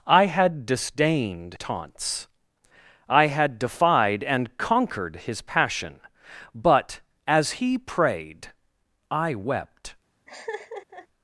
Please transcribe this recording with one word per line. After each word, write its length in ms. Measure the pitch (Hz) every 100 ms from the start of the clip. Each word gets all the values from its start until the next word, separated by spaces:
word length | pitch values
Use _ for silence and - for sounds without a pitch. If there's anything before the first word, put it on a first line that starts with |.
I 200 | - 175
had 400 | 202 165 185 156
disdained 880 | 110 127 - - 151 160 110 87 85
taunts, 720 | - - 101 78 - - - - _ _ _ _ _ - _ -
I 200 | 135 151
had 300 | 143 147 113
defied 680 | 123 - 170 147 104 104
and 320 | 135 131 120 -
conquered 600 | - 226 247 - 87 85
his 240 | - 110
passion, 580 | - 165 131 - 85 71 - _ - - -
but 480 | 113 165 135 - - _ _ -
as 240 | 156 147
he 260 | - 254 254
prayed, 720 | - - 151 90 78 80 - _ _ _ _ _ _
I 240 | 151 165
wept. 600 | 113 104 117 78 _ - - _ _ - - - 415 - 427 _ 359 359 _